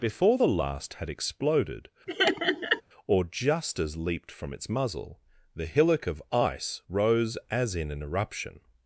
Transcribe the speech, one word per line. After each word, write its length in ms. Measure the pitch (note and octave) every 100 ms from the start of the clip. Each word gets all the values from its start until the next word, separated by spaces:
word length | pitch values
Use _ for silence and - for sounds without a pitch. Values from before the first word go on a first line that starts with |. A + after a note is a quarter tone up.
Before 380 | A#2 - G3 B3
the 100 | G#3
last 460 | F2+ C#2 C#2 -
had 140 | - D#2
exploded, 800 | D2+ - - C#3 D#3 E2 G#1+ - _ - - F#4+ - E4+ - - - _ - -
or 180 | G2
just 540 | F2 - B2+ E3 - -
as 180 | D#2 D#2+
leaped 340 | E2+ F2 -
from 220 | - D#2
its 160 | C2+ -
muzzle, 500 | A#2 B2+ D#2 G#1 - _ _ _
the 100 | -
hillock 400 | D2+ C#3 E3 D#3+
of 160 | - D2+ -
ice 520 | A#2+ A#2 C2 - - -
rose 480 | F#2+ G#2+ A#2 A2+ B2 _
as 240 | A#2 B2 F2+
in 160 | D2+
an 100 | D2
eruption. 600 | D2 F2 G#2+ - - - _ _